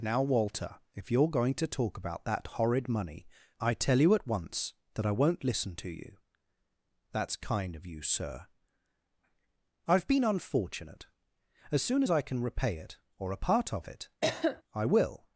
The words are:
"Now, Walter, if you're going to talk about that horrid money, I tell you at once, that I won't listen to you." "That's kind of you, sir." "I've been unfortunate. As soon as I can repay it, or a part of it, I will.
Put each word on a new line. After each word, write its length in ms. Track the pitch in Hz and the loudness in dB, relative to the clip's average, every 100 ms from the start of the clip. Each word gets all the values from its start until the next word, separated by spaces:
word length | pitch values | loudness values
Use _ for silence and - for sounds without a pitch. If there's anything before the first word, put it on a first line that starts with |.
"Now, 200 | 110 120 | 0 0
Walter, 560 | 139 123 107 - 87 - _ | 2 2 2 -2 -8 -10 _
if 180 | - - | -14 0
you're 180 | 120 160 | 2 4
going 240 | 143 123 | 2 0
to 120 | 135 160 | 0 -4
talk 320 | - 113 - | -2 -2 -4
about 260 | 87 85 - | -8 -6 -4
that 220 | 107 - | -4 -4
horrid 400 | - 117 123 123 | 0 2 2 0
money, 400 | 110 87 76 - - _ _ | -2 -2 -10 -18 -20 _ _
I 140 | 117 | -2
tell 260 | 117 - 127 | 2 4 6
you 140 | 160 | 6
at 120 | 214 - | 4 2
once, 480 | 104 85 - - _ _ | -4 -2 -8 -8 _ _
that 120 | - 107 | -2 0
I 60 | |
won't 320 | 104 147 175 | 4 2 2
listen 320 | 123 110 98 87 | -2 -2 -6 -8
to 120 | 92 | -10
you." 280 | 82 - - _ _ _ _ _ _ _ _ _ | -10 -14 -20 _ _ _ _ _ _ _ _ _
"That's 240 | 110 101 - | -4 -2 -4
kind 400 | - 110 92 80 | -2 -2 -2 -8
of 100 | 87 | -10
you, 160 | 78 | -8
sir." 460 | - - 80 64 - _ _ _ _ _ _ _ _ _ _ _ _ _ - | -6 -4 -4 -8 -14 _ _ _ _ _ _ _ _ _ _ _ _ _ 2
"I've 200 | 180 - | 2 4
been 160 | 269 | 2
unfortunate. 840 | 240 196 - 131 90 - 80 - - _ _ _ _ _ - | 4 0 0 0 0 -8 -12 -16 -20 _ _ _ _ _ -4
As 100 | 147 | -2
soon 220 | - 269 | 0 0
as 100 | 254 | 2
I 100 | 160 | 2
can 220 | - 127 | 0 -2
repay 340 | 120 - 117 80 | -2 0 -2 -2
it, 220 | 80 - _ _ | -10 -18 _ _
or 140 | 92 | -6
a 60 | 95 | -2
part 360 | - 226 240 | 2 0 0
of 140 | 95 - | -6 -8
it, 220 | - - _ - - 320 - _ | -14 -18 _ -4 0 -2 -2 _
I 120 | 107 113 | -2 2
will. 420 | 214 151 - _ | 4 2 -4 _